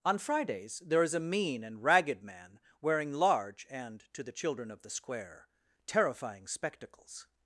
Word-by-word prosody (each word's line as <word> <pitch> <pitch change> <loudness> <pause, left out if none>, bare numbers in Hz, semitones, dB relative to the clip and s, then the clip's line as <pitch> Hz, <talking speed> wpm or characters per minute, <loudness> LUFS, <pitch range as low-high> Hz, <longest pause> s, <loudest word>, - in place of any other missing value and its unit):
On 190 +3 +4
Fridays 275 - -2
there 165 0 +5
is 165 -1 +1
a 170 - +1
mean 165 - -1
and 110 0 -12
ragged 145 - +6
man 95 0 -17 0.2
wearing 155 -1 +1
large 140 - +2
and, 120 -5 -10
to - - -8
the - - -11
children 120 -3 -4
of 105 - -16
the - - -18
Square, - - -8 0.4
terrifying 95 -2 0
spectacles. - - -8
140 Hz, 160 wpm, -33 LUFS, 105-170 Hz, 0.4 s, ragged